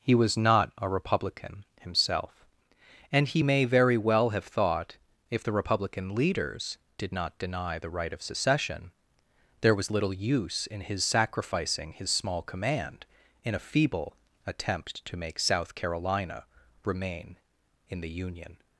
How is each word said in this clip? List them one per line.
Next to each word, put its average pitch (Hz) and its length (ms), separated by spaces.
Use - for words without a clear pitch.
He 127 120
was 113 200
not 113 440
a 98 100
Republican 95 720
himself, - 640
and 143 160
he 160 160
may 139 240
very 123 320
well 110 320
have 104 160
thought, 82 500
if 117 140
the 113 80
Republican 98 640
leaders 107 640
did 95 160
not 87 260
deny 90 400
the 82 120
right 82 220
of - 100
secession, - 720
there 110 120
was 98 160
little 101 240
use 104 520
in 104 160
his 95 220
sacrificing 85 920
his - 160
small 90 320
command 104 640
in 113 120
a 90 60
feeble 127 580
attempt - 600
to - 100
make 82 240
South 87 340
Carolina 87 680
remain 92 540
in 90 140
the 82 80
Union. 85 480